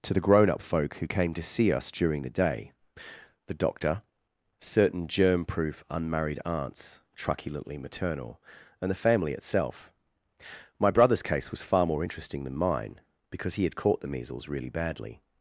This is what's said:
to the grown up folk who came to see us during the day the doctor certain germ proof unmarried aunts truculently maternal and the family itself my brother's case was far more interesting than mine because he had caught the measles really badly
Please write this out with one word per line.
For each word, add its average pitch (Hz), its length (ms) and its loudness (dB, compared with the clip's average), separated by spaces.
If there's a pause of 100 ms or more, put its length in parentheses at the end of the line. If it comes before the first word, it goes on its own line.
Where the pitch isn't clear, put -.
to 101 120 0
the 95 60 4
grown 101 280 8
up 80 140 0
folk 78 340 -2
who 80 120 -6
came 87 260 0
to 82 80 -6
see 101 300 2
us 64 200 -2
during 78 300 0
the 64 80 -6
day 71 420 -2 (760)
the - 60 -6
doctor 80 480 -2 (580)
certain 90 480 2
germ 92 360 4
proof 80 460 -4
unmarried 80 560 -2
aunts 76 540 -6 (160)
truculently 73 640 -6
maternal 69 640 -6 (400)
and 92 100 -2
the - 160 -4
family 92 280 4
itself - 580 -4 (880)
my 101 100 6
brother's 120 340 6
case - 280 -2
was - 120 -6
far 90 220 4
more 80 200 0
interesting 71 420 -8
than 65 100 -8
mine 73 460 -2 (300)
because - 240 -6
he 104 80 0
had 80 120 0
caught - 260 2
the - 60 -10
measles 62 420 -8
really 65 200 -4
badly 71 540 -6 (180)